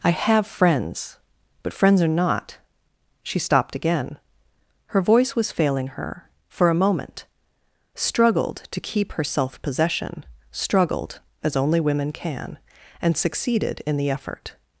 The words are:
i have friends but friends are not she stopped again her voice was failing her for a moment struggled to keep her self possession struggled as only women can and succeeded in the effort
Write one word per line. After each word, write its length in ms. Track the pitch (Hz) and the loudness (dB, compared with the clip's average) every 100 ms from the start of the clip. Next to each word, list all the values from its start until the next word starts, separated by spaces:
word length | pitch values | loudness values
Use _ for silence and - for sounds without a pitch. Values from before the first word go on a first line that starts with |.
i 60 | 170 | 0
have 380 | 165 - 220 202 | 0 2 2 2
friends 720 | - 180 143 82 - - - _ _ _ _ | 2 4 4 -2 -8 -12 -18 _ _ _ _
but 100 | - | -10
friends 280 | - 196 196 | 2 4 6
are 60 | 165 | 4
not 500 | 160 175 110 - - _ _ _ _ _ _ | 2 0 -2 -6 -20 _ _ _ _ _ _
she 160 | - 175 | -6 -6
stopped 360 | - 143 165 | 2 2 2
again 420 | - 160 170 - - _ _ _ _ _ _ _ | -4 -2 -2 -4 -10 _ _ _ _ _ _ _
her 140 | 196 | 0
voice 340 | 185 226 254 | 4 4 4
was 160 | 240 220 | -2 -4
failing 380 | - 147 135 131 | 0 0 0 -4
her 400 | - - 180 _ _ _ | -6 -8 -10 _ _ _
for 200 | - 175 | 0 2
a 60 | |
moment 500 | 165 196 170 - - - _ _ _ _ _ _ | 4 2 0 -6 -16 -20 _ _ _ _ _ _
struggled 680 | - - - 233 175 - - - | -6 -4 2 4 4 -2 -6 -10
to 80 | - | -10
keep 340 | - 208 202 | -4 -4 -2
her 100 | - | -4
self 380 | 147 - 131 - | -2 -2 -2 -4
possession 640 | 151 135 165 - - - - - _ | -6 0 0 -2 -6 -10 -16 -20 _
struggled 680 | - - 196 180 - - - _ _ | -10 0 2 2 -2 -6 -14 _ _
as 120 | 156 | -2
only 240 | 139 143 165 | 0 2 2
women 320 | 147 147 143 | 2 0 -2
can 480 | - 170 139 - 147 _ _ - - | -6 -8 -8 -10 -14 _ _ -20 -2
and 140 | 170 | -2
succeeded 680 | 156 165 - - 233 - - | 0 -2 -2 -2 0 -2 -4
in 120 | - 143 | -4 -2
the 120 | 143 | -2
effort 440 | 135 - - - - _ _ | -4 -6 -12 -16 -20 _ _